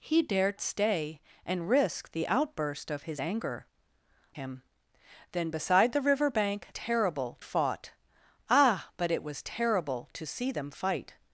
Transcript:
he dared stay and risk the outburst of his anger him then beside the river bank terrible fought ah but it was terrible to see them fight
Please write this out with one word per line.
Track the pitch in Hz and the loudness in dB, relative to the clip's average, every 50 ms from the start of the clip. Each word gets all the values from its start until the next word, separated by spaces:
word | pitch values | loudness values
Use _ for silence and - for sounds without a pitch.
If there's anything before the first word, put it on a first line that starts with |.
| - | -2
he | - 311 330 320 | 4 2 2 4
dared | - 202 190 190 196 196 - | 4 2 2 2 2 0 -4
stay | - - - - 202 226 202 165 151 151 160 - _ - - _ _ | -8 -6 -2 0 2 2 2 0 -2 -4 -8 -12 _ -20 -20 _ _
and | - 185 180 170 175 | -4 -2 -2 2 4
risk | 240 285 247 170 - - - - | 4 4 4 2 0 -6 -12 -6
the | - 165 160 | -4 -4 0
outburst | - 185 247 311 302 _ - 151 147 143 - - - | 2 2 2 0 0 _ -4 -4 -2 -4 -6 -6 -6
of | 151 143 - | -6 -6 -6
his | 165 151 135 | -8 -6 -4
anger | 131 165 208 226 208 147 123 - - _ _ _ _ _ _ _ _ _ _ _ _ _ _ | -4 -4 -4 -2 -4 -4 -6 -6 -10 _ _ _ _ _ _ _ _ _ _ _ _ _ _
him | 151 135 131 127 127 _ _ _ _ _ _ _ _ _ - - - - _ | -10 -8 -8 -8 -12 _ _ _ _ _ _ _ _ _ -20 -20 -20 -20 _
then | - 175 170 165 | -4 -4 -4 -2
beside | 156 156 - - 185 185 220 247 233 | -4 -4 0 4 6 6 6 6 2
the | 285 | 2
river | 254 285 277 254 294 285 | 2 4 4 4 2 0
bank | - 220 208 202 202 208 - - | 2 0 0 0 -2 -6 -8 -12
terrible | - - - - 233 233 220 185 151 147 131 120 131 _ | -14 -10 -4 -2 0 0 0 0 0 -2 -4 -4 -6 _
fought | - - - 170 147 135 107 - - - _ _ _ _ _ _ _ _ _ _ _ - | -18 -2 0 0 2 2 -2 -4 -8 -20 _ _ _ _ _ _ _ _ _ _ _ 2
ah | 233 285 285 247 202 156 - - _ | 4 6 6 6 4 0 -6 -14 _
but | - 175 170 | -4 0 0
it | 170 127 151 | 0 -2 -2
was | 151 143 - | -6 -8 -8
terrible | - - - - 233 233 220 185 156 147 131 120 127 _ _ | -10 -10 -4 -2 0 2 2 0 0 -2 -4 -4 -6 _ _
to | - 160 | -10 -10
see | 147 - - 247 262 | -10 -6 -4 -4 -2
them | 226 160 139 143 | -2 -2 -4 -6
fight | - - - 190 185 135 - - - _ _ _ | -6 -4 -2 -2 -2 -2 -6 -10 -20 _ _ _